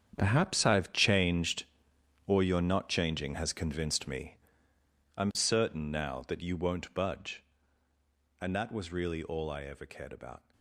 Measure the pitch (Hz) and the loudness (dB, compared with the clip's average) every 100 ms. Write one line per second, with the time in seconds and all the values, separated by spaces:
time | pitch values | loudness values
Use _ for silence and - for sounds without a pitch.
0 | _ - 101 131 190 - 120 101 92 - | _ 0 4 4 2 2 4 4 2 2
1 | - 98 87 87 82 - - _ _ _ | 6 6 6 2 0 -4 -8 _ _ _
2 | _ _ - 98 92 90 87 95 - - | _ _ 2 4 6 4 4 2 0 0
3 | 85 80 69 71 80 - 85 76 78 - | 0 -2 -4 -4 -4 -2 -4 -2 -2 -2
4 | - 65 76 - _ _ _ _ _ _ | -4 -8 -8 -16 _ _ _ _ _ _
5 | _ - 101 - - 113 113 80 76 76 | _ -2 -2 0 2 2 2 -2 -4 -4
6 | 76 65 - 85 87 90 87 90 - - | -4 -6 -6 -6 -4 -2 0 -2 -6 -4
7 | 95 76 - - _ _ _ _ _ _ | -4 -4 -10 -14 _ _ _ _ _ _
8 | _ _ _ _ 92 95 117 113 82 87 | _ _ _ _ -4 -2 -4 -6 -6 -4
9 | 87 82 78 80 78 71 69 69 67 - | -2 -4 -4 -4 -4 -6 -8 -12 -14 -14
10 | 67 - 62 - _ _ | -14 -12 -14 -16 _ _